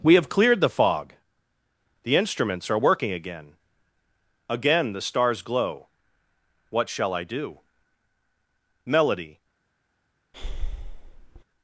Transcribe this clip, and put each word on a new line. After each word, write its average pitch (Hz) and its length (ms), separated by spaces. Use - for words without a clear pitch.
We 160 120
have 175 140
cleared 226 320
the 147 80
fog. 85 440
The 123 120
instruments 117 560
are 110 80
working 139 320
again. 82 420
Again 127 440
the 95 80
stars 120 420
glow. 101 460
What 113 180
shall 98 260
I 87 100
do. 110 360
Melody... 110 540